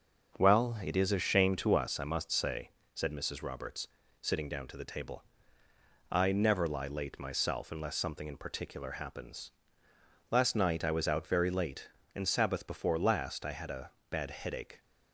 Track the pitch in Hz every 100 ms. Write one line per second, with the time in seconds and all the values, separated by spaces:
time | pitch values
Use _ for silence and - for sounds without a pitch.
0 | _ _ _ - 95 107 120 113 80 92
1 | 95 98 - 98 95 95 110 87 62 -
2 | 73 80 - - 73 60 60 _ _ -
3 | 80 73 - 71 71 65 60 - - _
4 | _ _ - 82 73 - 65 71 71 -
5 | 67 64 _ _ - _ _ _ - _
6 | _ 87 95 98 110 95 82 71 71 71
7 | 71 - 69 67 - 62 - 80 76 -
8 | 85 76 76 71 - - - - 67 69
9 | 73 - 62 - - _ _ _ _ _
10 | _ _ _ 120 123 110 92 82 80 80
11 | 80 78 - 90 90 92 82 69 - _
12 | _ - 95 - 110 92 - - 90 82
13 | 101 98 67 - 78 71 80 67 - _
14 | _ 82 69 - 90 67 - - _ _
15 | _